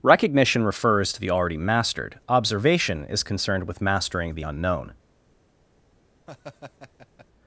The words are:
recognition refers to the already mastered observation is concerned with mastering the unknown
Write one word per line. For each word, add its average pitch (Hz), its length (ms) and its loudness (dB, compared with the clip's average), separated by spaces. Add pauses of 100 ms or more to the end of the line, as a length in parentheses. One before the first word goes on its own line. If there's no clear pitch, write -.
recognition 139 600 4
refers 104 500 0
to - 60 -10
the 98 100 -6
already 90 280 0
mastered 98 680 -2
observation 107 760 2
is - 160 -4
concerned 95 460 -2
with 90 140 -8
mastering 92 520 -2
the 78 120 -8
unknown 76 500 -4 (2500)